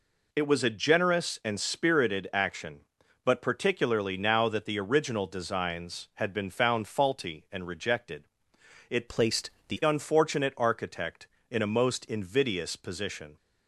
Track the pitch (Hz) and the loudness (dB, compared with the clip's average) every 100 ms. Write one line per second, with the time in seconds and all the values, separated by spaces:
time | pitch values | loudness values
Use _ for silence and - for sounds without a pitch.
0 | _ _ _ - 147 143 123 107 - 170 | _ _ _ -4 2 2 2 0 4 4
1 | 180 175 - - 110 101 - - 165 160 | 6 2 -2 -6 -6 -4 -6 0 2 4
2 | 117 98 90 98 95 - 80 73 _ _ | 4 0 -2 0 0 -4 -12 -14 _ _
3 | _ _ - 123 - 120 196 185 131 110 | _ _ 0 0 0 0 0 2 2 2
4 | 98 95 104 113 113 107 107 104 98 143 | 0 -2 2 4 2 0 -4 -6 0 0
5 | 143 110 95 95 85 98 87 85 85 - | 2 -4 -4 -6 -4 -2 -2 -4 -10 -14
6 | - - 107 98 98 - 120 117 107 - | -16 -6 -4 -2 -6 0 2 2 -2 0
7 | 139 127 - 78 _ 95 87 85 117 120 | 0 0 -10 -12 _ -10 -8 -6 -2 -2
8 | - 76 _ _ _ _ - - - 120 | -4 -14 _ _ _ _ -20 -20 -4 -4
9 | - - 117 - - _ _ 98 156 147 | -2 0 0 0 -8 _ _ 0 0 0
10 | - 156 160 151 135 - 117 113 98 - | 2 4 4 2 0 2 0 2 -6 -6
11 | 82 - - _ _ 117 107 113 127 - | -6 -6 -18 _ _ -2 2 2 2 0
12 | - 110 90 123 131 90 80 - - 87 | -6 -6 -2 0 2 -2 -4 -8 -10 -6
13 | 98 - 76 76 _ _ | -6 -8 -14 -20 _ _